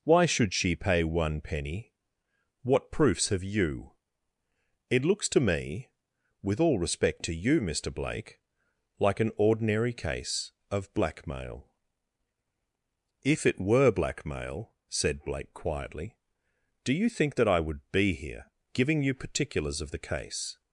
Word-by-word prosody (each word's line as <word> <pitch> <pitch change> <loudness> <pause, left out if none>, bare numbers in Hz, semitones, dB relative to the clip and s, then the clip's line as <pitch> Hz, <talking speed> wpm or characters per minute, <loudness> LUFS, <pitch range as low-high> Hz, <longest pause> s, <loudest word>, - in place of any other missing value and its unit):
"Why 170 +4 +7
should 120 - +2
she 90 -3 +2
pay 85 -1 +2
one 80 -2 -1
penny? 80 +8 -7 0.7
What - - +2
proofs - - +3
have 95 -2 -1
you? 95 - -2 1.0
It 125 +3 +3
looks 195 +4 +2
to - - +5
me, 70 -7 -1 0.5
with 100 +1 -2
all 165 -5 +4
respect 85 - 0
to 85 - -3
you, 135 - +3
Mister 75 -2 -3
Blake, - - -7 0.6
like 100 -1 +2
an 110 -1 +2
ordinary 110 +2 +3
case 70 - -4 0.2
of 100 0 -4
blackmail." 65 -3 -5 1.5
"If 150 +3 +2
it - - +3
were 115 +8 +6
blackmail," 65 -2 -5 0.2
said 70 -1 0
Blake - - -7
quietly, 70 -3 -7 0.7
"do 125 - +2
you 205 - +2
think 155 - 0
that - - +4
I - - +5
would 80 -2 -4
be 95 -1 +3
here, - - -13 0.2
giving 150 +3 +2
you 135 0 +2
particulars 75 - -3
of 75 - -8
the - - -9
case? - - -5
100 Hz, 140 wpm, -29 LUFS, 75-125 Hz, 1.5 s, Why